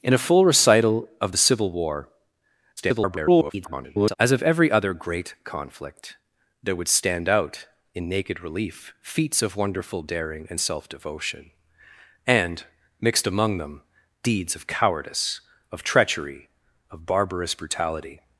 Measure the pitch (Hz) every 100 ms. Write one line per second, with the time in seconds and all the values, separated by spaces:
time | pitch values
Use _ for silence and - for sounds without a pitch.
0 | 127 127 - 180 190 147 - 110 113 110
1 | - _ 101 90 - 117 101 87 82 73
2 | 69 _ _ _ _ _ _ - - 113
3 | 101 90 78 175 - 101 - 67 - 104
4 | 104 - 123 127 160 165 160 107 98 85
5 | - 85 90 - - - 67 - 71 _
6 | - - _ _ _ _ - 90 87 -
7 | 92 87 85 104 78 - - _ _ 87
8 | 87 95 - 92 87 82 101 - - _
9 | - - 156 - 110 95 101 92 - 92
10 | 78 85 80 78 78 - - 78 - -
11 | 78 76 - - - _ _ _ - -
12 | - _ - 120 87 85 - _ _ _
13 | 113 - 104 98 110 95 73 73 _ _
14 | _ _ 123 107 85 - - - 110 80
15 | - - - - _ _ _ 85 - -
16 | 107 - 71 69 _ _ _ _ _ 87
17 | 82 92 95 90 87 - 78 - 82 80
18 | 69 69 _